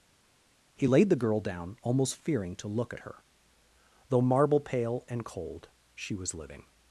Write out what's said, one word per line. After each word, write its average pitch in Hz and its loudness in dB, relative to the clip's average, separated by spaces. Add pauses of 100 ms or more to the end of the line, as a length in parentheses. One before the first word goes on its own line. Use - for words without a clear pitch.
(760)
He 139 2
laid 139 6
the 135 2
girl 107 2
down, 92 -8
almost 131 0
fearing 98 -4
to - -12
look 110 -4
at - -12
her. - -16 (880)
Though 123 4
marble 143 4
pale 123 -2
and 120 -6
cold, 82 -10 (260)
she - -8
was 92 -8
living. 71 -14 (260)